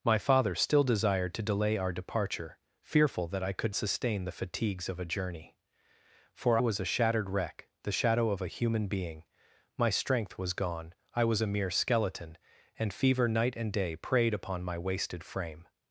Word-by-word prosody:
My 115 -3 +5
father 130 -5 +4
still 145 - +5
desired 100 -7 +1
to 110 - -3
delay 105 +1 +1
our 95 -1 -1
departure, 90 -2 -4 0.2
fearful 150 - +3
that 95 +2 -3
I 95 +1 -1
could 100 +1 -2
sustain 105 -2 0
the 90 - -4
fatigues 95 +1 -3
of 95 -1 -5
a 90 - -3
journey: 90 -2 -5 0.8
for 120 -2 +2
was 115 -3 +2
a 95 - -2
shattered 115 +1 +2
wreck, 100 -1 -3 0.2
the - - -3
shadow 115 -1 +3
of 100 - -2
a 90 - -2
human 110 +2 -1
being. 85 -5 -4 0.5
My - - +3
strength 120 -8 0
was 90 -1 -1
gone. 85 -3 -4 0.2
I 120 -1 +3
was 115 -1 +2
a 110 -2 0
mere 100 -2 0
skeleton; 95 -8 0 0.4
and 110 -3 -1
fever 130 +1 +3
night 115 +2 +1
and 110 -3 -3
day 90 -6 -1
preyed 120 -3 +2
upon 95 -3 -4
my 90 -1 -4
wasted 90 -1 -3
frame. 85 -3 -7
100 Hz, 180 wpm, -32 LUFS, 90-115 Hz, 0.8 s, My